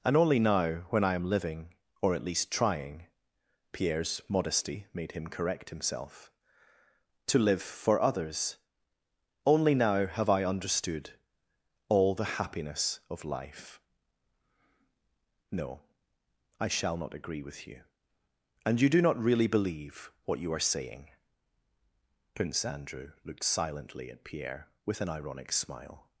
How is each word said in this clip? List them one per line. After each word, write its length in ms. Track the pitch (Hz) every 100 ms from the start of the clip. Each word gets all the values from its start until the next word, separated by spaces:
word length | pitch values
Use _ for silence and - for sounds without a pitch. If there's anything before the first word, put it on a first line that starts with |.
And 140 | 117 147
only 220 | 165 131
now 460 | 110 98 85 82 90
when 140 | 110
I 100 | 98
am 120 | 92
living, 500 | 90 101 87 80 85 _ _ _
or 140 | 98
at 80 | 85
least 280 | 82 85 -
trying" 540 | - 113 80 71 78 87 _ _ _ _ _ _
(Pierre's 480 | - 90 78 85 - -
modesty 600 | 101 85 - - 87 98
made 180 | 90 82
him 160 | 85 80
correct 420 | - 87 90 -
himself) 600 | 80 - 60 71 - - _ _ _ _ _ _ _ _ _ -
"to 100 | 131
live 240 | 104 95
for 400 | - - - 107
others, 560 | 131 101 80 80 - - _ _ _ _ _ _ _ _
only 300 | - 156 156
now 320 | 135 113 98 95
have 200 | 107 107
I 160 | 98
understood 680 | 92 95 95 - - 80 - - _ _ _ _ _ _ _
all 280 | 104 95
the 260 | 95 104 -
happiness 600 | 92 - 76 73 - - _
of 200 | 87 78
life. 480 | 65 69 - - - _ _ _ _ _ _ _ _ _ _ _ _ _ _ _ _ _
No, 300 | 92 67 69 _ _ _ _ _ _ _ _
I 80 | 110
shall 300 | - 95 85
not 160 | 78
agree 300 | 76 85 78
with 240 | 69 - 67
you, 160 | 64 - _ _ _ _ _ _ _
and 160 | 113 117
you 80 | 135
do 140 | 165
not 180 | 170 127
really 260 | 113 117 113
believe 640 | 110 95 78 73 - - _
what 140 | - 71
you 120 | 82
are 220 | 78 -
saying." 380 | 76 62 55 71 _ _ _ _ _ _ _ _ _ _ _ _
Prince 320 | - 87 -
Andrew 460 | 80 71 71 65 76 _
looked 200 | 82 76
silently 680 | - - 82 73 67 64 64
at 140 | 60
Pierre 440 | - 78 64 67 - _
with 160 | - 104
an 100 | 92
ironic 420 | 78 76 67 65
smile. 560 | - - 64 67 - _ _